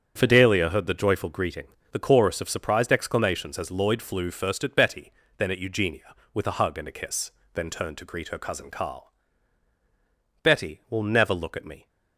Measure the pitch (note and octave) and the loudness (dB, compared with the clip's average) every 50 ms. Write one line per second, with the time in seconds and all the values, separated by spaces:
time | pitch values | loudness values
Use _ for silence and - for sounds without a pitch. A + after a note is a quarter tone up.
0 | _ _ _ - C3 A#2 B2 B2 B2+ A#2 G#2 F2+ E2 E2 F2+ G#2 F2 F2 F#2 - | _ _ _ 0 4 6 8 8 8 8 6 4 2 2 0 -2 -2 -2 -4 0
1 | G2+ G2+ F#2+ - - E2+ D#2 - F#2 F2 - E2 C#2+ - _ _ _ _ - G#2+ | 2 2 2 0 -2 -8 -6 -4 -6 -6 -6 -10 -16 -16 _ _ _ _ -10 -8
2 | - - C#3 B2+ G#2+ F2+ - - F#2+ - - - - - G#2 A2+ B2 - C3+ - | 4 6 6 8 8 4 0 -2 -6 -6 -6 -6 -2 0 0 0 2 2 0 0
3 | - - - A#2+ A2 G2 F2 - - D2+ C#2+ - E2+ E2+ F#2 F#2 G2 G#2 A2+ A2+ | 0 -2 0 0 2 2 0 -2 -6 -10 -10 -10 -10 -6 -2 0 0 0 0 -2
4 | - - G2 F#2 F2+ F2 - - F#2+ F#2+ G2+ - - C#3 _ - C3 - - - | -4 -6 -6 -4 -4 -4 -6 -4 -4 -4 -4 -4 -6 -2 _ 2 2 2 2 -10
5 | - _ _ _ _ _ _ _ G#2+ F#2 F#2+ F#2 F#2 F#2+ F#2 G#2+ G2+ F2 D2+ - | -18 _ _ _ _ _ _ _ -4 -4 -4 -6 -6 -8 -4 -2 -2 -2 -4 -8
6 | _ - - _ _ _ _ G#2+ - G2+ - - A2+ E2 D2+ D#2+ D#2 - - - | _ -20 -20 _ _ _ _ -4 -4 -4 0 0 -2 -2 -2 -8 -12 -12 -12 -12
7 | - - - - - - _ _ _ _ _ - E2 E2 - - F#2 E2 D2+ - | -10 -8 -6 -8 -8 -10 _ _ _ _ _ -8 -8 -8 -8 -8 -8 -8 -8 -12
8 | F2+ - - E2+ D#2 - - D#2+ - - E2+ - - - - - F#2 D2 B1+ - | -14 -12 -12 -12 -10 -10 -10 -10 -8 -10 -10 -10 -12 -16 -10 -8 -8 -8 -8 -12
9 | - _ _ _ _ _ _ _ _ _ _ _ _ _ _ _ _ _ _ _ | -18 _ _ _ _ _ _ _ _ _ _ _ _ _ _ _ _ _ _ _
10 | _ _ _ _ _ _ _ _ _ D#3+ D3+ - - D#2 C#2+ _ _ _ A#2 A2+ | _ _ _ _ _ _ _ _ _ 2 4 4 0 -10 -10 _ _ _ -4 -2
11 | G#2+ G#2 A2 A#2 A2 G2 F#2+ F2 E2 D#2+ - E2 - D#2 D2 C#2+ _ _ _ _ | -2 4 4 4 4 4 2 -2 -2 -8 -8 -10 -12 -12 -18 -18 _ _ _ _
12 | _ _ _ | _ _ _